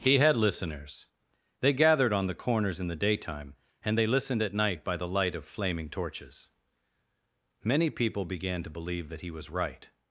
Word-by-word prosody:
He 135 Hz, +1 st, +7 dB
had 150 Hz, +3 st, +7 dB
listeners. 85 Hz, -9 st, -2 dB, 0.5 s
They 140 Hz, +2 st, +5 dB
gathered 150 Hz, -4 st, +6 dB
on 100 Hz, -2 st, +2 dB
the 95 Hz, -, -2 dB
corners 105 Hz, -3 st, -1 dB
in 90 Hz, -, -3 dB
the 85 Hz, +1 st, -4 dB
daytime, 80 Hz, -9 st, -1 dB, 0.3 s
and 105 Hz, -, +2 dB
they 115 Hz, -1 st, +3 dB
listened 125 Hz, -1 st, +1 dB
at 105 Hz, -3 st, 0 dB
night 100 Hz, -6 st, 0 dB
by 90 Hz, -, -2 dB
the 90 Hz, -, -4 dB
light 95 Hz, 0 st, +1 dB
of 75 Hz, -, -8 dB
flaming 85 Hz, -4 st, -3 dB
torches. -, -, -8 dB, 1.1 s
Many 150 Hz, +8 st, +3 dB
people 110 Hz, -5 st, -1 dB
began 90 Hz, -1 st, -4 dB
to -, -, -10 dB
believe 85 Hz, 0 st, -6 dB
that 80 Hz, -1 st, -10 dB
he 90 Hz, -, -7 dB
was 80 Hz, -2 st, -10 dB
right. -, -, -4 dB
95 Hz, 185 wpm, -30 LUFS, 85-115 Hz, 1.1 s, He